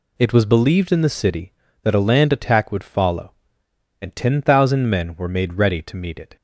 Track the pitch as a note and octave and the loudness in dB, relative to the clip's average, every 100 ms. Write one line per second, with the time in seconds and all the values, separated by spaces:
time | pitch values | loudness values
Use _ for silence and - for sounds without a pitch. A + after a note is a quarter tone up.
0 | _ _ A#2 A#2+ G#2 A2+ B2+ F3 F#3 E3+ | _ _ 2 2 4 2 4 0 0 0
1 | D#3 - G2 D#2+ - _ _ _ A2 G2+ | 0 0 -4 -4 -12 _ _ _ 0 0
2 | G2+ B2+ D3+ C#3 - A2 - G2+ - - | 2 2 2 0 0 0 0 -10 -6 -2
3 | F#2 E2+ - _ _ _ _ _ _ _ | -2 -2 -12 _ _ _ _ _ _ _
4 | F#2 - B2 C#3+ D3 C#3 C3+ C3+ B2 F#2+ | -14 -4 -2 0 2 4 4 0 0 -2
5 | E2+ E2 F2+ F#2 F2+ F2+ G2+ E2+ - F#2+ | -4 -8 -6 -4 -4 0 0 -2 -8 -12
6 | F2 E2 D#2 - | -10 -12 -16 -20